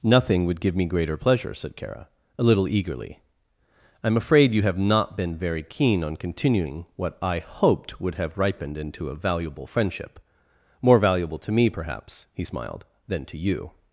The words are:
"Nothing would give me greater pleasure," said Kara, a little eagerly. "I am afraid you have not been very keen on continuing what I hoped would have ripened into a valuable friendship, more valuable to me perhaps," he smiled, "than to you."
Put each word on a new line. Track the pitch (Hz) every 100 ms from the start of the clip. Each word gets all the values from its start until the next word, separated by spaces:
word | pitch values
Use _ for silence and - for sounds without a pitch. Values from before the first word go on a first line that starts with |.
"Nothing | 113 127 - 92 87
would | 82
give | 98
me | 90
greater | 87 87 80
pleasure," | 78 127 127 -
said | - 73
Kara, | - - - - _ _ -
a |
little | 117 101 95
eagerly. | 104 90 64 53 - _ _ _ _ _ _ _ _
"I | 113
am | 113
afraid | - 151 139
you | 107
have | 101 90
not | 101 107 -
been | - 87 82
very | 87 82
keen | 76 - 139 95
on | 78 78
continuing | 87 - 139 110 78 76 90
what | - 90 -
I | 95 85
hoped | - - 151 90 - -
would | 90
have | 85 82 85
ripened | 98 - 73 76
into | 76 - 76
a |
valuable | 76 95 87 82 69 67
friendship, | - 101 - - - _ _ _ _ _ _
more | 123 120
valuable | 98 92 82 76
to | -
me | 110 117
perhaps," | - 78 55 - - -
he | -
smiled, | 87 65 53 50 - _ -
"than | 87
to | 65 76
you." | 95 80 82 _ _